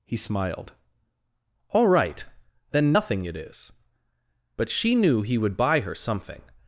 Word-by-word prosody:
He 115 - -7
smiled. 100 -5 -4 1.0
"All 220 +2 +4
right. 180 -3 +2 0.5
Then 145 0 +3
nothing 155 - +1
it 85 -2 -8
is." 80 - -12 0.8
But - - -2
she 235 +2 +1
knew 160 - +3
he 120 +3 -1
would 105 -3 -2
buy - - +3
her - - -8
something. - - -6
120 Hz, 145 wpm, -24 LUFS, -, 1.0 s, All